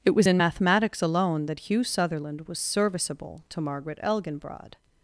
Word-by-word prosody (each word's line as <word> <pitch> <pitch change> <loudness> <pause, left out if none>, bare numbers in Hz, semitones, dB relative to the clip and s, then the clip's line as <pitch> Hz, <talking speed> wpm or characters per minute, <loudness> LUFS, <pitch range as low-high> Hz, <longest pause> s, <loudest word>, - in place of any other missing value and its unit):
It - - +6
was 210 -3 +6
in 185 -1 +6
mathematics 180 +5 +3
alone 170 -2 +1
that 155 +5 -8
Hugh 230 +4 +3
Sutherland 160 -8 -3
was 170 -2 -7
serviceable 180 -7 -1
to 165 - -8
Margaret 145 0 -6
Elginbrod. 170 -9 -5
170 Hz, 155 wpm, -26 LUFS, 150-195 Hz, -, It